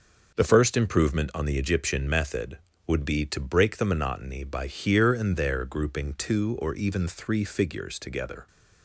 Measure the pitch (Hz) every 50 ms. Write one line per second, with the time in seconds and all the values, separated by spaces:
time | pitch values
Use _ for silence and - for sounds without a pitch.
0 | _ _ _ _ _ _ _ - 107 - 113 113 123 - - 123 117 95 - 85
1 | 80 71 71 80 76 73 - 80 78 76 71 69 67 78 85 - - - - 69
2 | 67 69 78 80 76 - - 62 57 60 - - - _ _ _ _ - 80 76
3 | 73 76 76 76 73 69 - 69 69 69 80 87 98 110 - - 117 101 87 78
4 | 71 67 64 - 57 67 65 67 69 65 65 65 67 67 - - - 101 101 104
5 | 110 117 123 117 110 101 90 76 73 69 67 65 64 65 - 76 76 71 - 78
6 | 69 73 73 - - - 110 104 104 107 117 - - 80 - - 101 98 92 98
7 | 87 80 - - - - 110 107 101 - - - 101 80 - 50 50 - - -
8 | - - 64 65 64 - - - - _ _ _ _ _ _ _